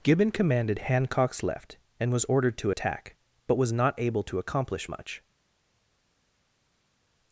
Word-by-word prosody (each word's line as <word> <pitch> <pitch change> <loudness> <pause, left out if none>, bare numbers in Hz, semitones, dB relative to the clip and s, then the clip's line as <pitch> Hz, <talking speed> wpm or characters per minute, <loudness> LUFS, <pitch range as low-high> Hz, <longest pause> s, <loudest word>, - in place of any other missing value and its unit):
Gibbon 185 +9 +5
commanded 120 - +1
Hancock's 130 0 +1
left, - - -5 0.2
and 120 +2 0
was 120 -1 +2
ordered 125 -3 +2
to 100 - -1
attack, 95 - -3 0.3
but - - +3
was 125 -3 +2
not 125 +3 +2
able 115 -2 0
to - - -5
accomplish 130 +8 -3
much. - - -10
125 Hz, 130 wpm, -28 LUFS, 115-135 Hz, 0.3 s, Gibbon